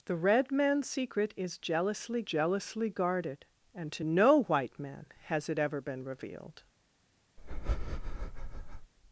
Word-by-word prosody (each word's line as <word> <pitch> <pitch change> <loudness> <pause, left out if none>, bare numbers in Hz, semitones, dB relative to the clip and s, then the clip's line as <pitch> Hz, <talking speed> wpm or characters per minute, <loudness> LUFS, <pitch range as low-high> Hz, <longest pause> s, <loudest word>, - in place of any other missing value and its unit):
The 180 - -2
red 215 +10 +4
man's 280 0 +2
secret 215 -6 -1
is 180 -2 -5
jealously 210 +8 -1
jealously 200 +6 -1
guarded 180 -6 -2 0.3
and 160 -4 -8
to 160 - -5
no 215 - +7
white 150 - 0
man 145 +2 -11 0.2
has 155 -1 -2
it 160 -1 -1
ever 150 -1 0
been 130 -1 -8
revealed. 130 0 -12
180 Hz, 120 wpm, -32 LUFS, 155-220 Hz, 0.3 s, no